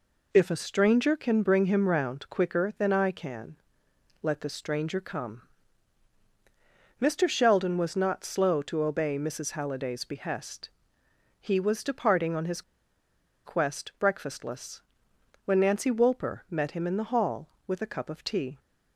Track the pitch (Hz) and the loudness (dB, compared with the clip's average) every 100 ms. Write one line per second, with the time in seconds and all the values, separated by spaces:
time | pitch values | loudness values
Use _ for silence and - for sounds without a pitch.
0 | _ _ _ 196 180 165 - - 202 240 | _ _ _ 4 4 -4 -4 2 4 4
1 | 294 311 - 220 196 190 190 202 196 165 | 2 0 0 0 4 2 4 2 2 2
2 | 131 135 - - 185 175 196 - 202 196 | 0 -6 -8 -2 0 0 -2 -2 0 2
3 | 196 185 139 120 113 156 _ _ _ _ | 0 -2 -10 -10 -12 -18 _ _ _ _
4 | _ _ 156 147 147 - - 151 160 190 | _ _ -4 -2 -6 -8 -4 -2 -2 -4
5 | 190 165 120 117 _ _ _ _ _ _ | -6 -6 -6 -10 _ _ _ _ _ _
6 | _ _ _ _ _ _ _ _ _ _ | _ _ _ _ _ _ _ _ _ _
7 | 269 - 349 - 233 196 180 175 170 190 | 0 2 0 4 6 6 2 0 0 0
8 | 190 - - - 190 156 147 160 151 151 | 0 -2 -6 0 2 2 0 -2 0 0
9 | 151 143 151 - 151 156 143 131 127 123 | -2 -2 -4 -4 -8 -6 -6 -4 -4 -6
10 | - 143 175 131 - - - _ _ _ | -8 -8 -6 -8 -8 -16 -18 _ _ _
11 | _ _ _ _ - 190 196 220 - 269 | _ _ _ _ -2 0 0 -2 -4 0
12 | 240 180 165 160 165 170 _ _ _ _ | 2 4 2 -2 -4 -6 _ _ _ _
13 | _ _ _ _ - 175 143 - - _ | _ _ _ _ -4 0 0 -2 -14 _
14 | 196 190 143 - 127 123 - - _ _ | 0 0 -10 -8 -10 -10 -12 -16 _ _
15 | _ _ _ _ - 190 190 202 262 226 | _ _ _ _ 0 4 4 2 0 4
16 | 240 254 120 - _ 160 147 170 175 190 | 2 2 -6 -8 _ -4 -2 -2 -2 -2
17 | 214 240 170 113 156 _ - 185 220 - | 0 0 0 -2 -10 _ -8 -6 -4 -6
18 | 123 160 - 202 131 135 _ _ _ | -8 -8 -4 -4 -4 -8 _ _ _